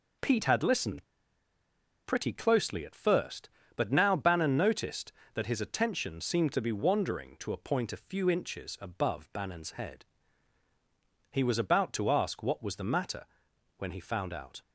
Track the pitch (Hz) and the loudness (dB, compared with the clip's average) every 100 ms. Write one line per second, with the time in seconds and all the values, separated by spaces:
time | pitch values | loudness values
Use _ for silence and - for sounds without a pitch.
0 | _ _ - 240 - 117 170 254 - 73 | _ _ 0 2 4 4 4 2 0 -6
1 | _ _ _ _ _ _ _ _ _ _ | _ _ _ _ _ _ _ _ _ _
2 | - 247 120 - - 226 - 92 73 - | -4 -2 0 0 4 4 2 -4 -8 -2
3 | 214 165 67 - - _ _ - 101 143 | 2 2 2 -12 -16 _ _ -4 0 2
4 | 202 180 175 175 156 135 202 220 - - | 4 4 4 4 4 4 4 2 -4 -6
5 | - _ - - 101 107 104 - 226 180 | -12 _ -10 -6 -2 -2 -4 -2 -2 -2
6 | 90 82 - 175 156 131 117 104 143 208 | -6 -6 -2 2 2 2 0 0 2 2
7 | 151 82 65 69 - 95 - 135 117 95 | 0 -4 -8 -10 -6 -6 -2 -2 -2 -6
8 | - 190 180 175 - - 65 - 95 - | -6 -2 0 0 -4 -10 -10 -12 -12 -2
9 | 143 76 69 101 98 85 80 - 98 65 | 0 0 -8 -6 -6 -6 -10 -8 -10 -10
10 | - _ _ _ _ _ _ _ _ _ | -20 _ _ _ _ _ _ _ _ _
11 | _ _ _ 139 123 113 98 185 185 - | _ _ _ 0 2 2 4 2 2 -2
12 | 107 139 92 - 110 151 110 - 98 165 | 2 2 0 -2 -2 -2 -4 -4 -2 -2
13 | 185 - - _ _ _ _ _ 95 90 | -2 -12 -14 _ _ _ _ _ -8 -8
14 | - 110 92 82 67 - _ | -4 -4 -4 -8 -10 -18 _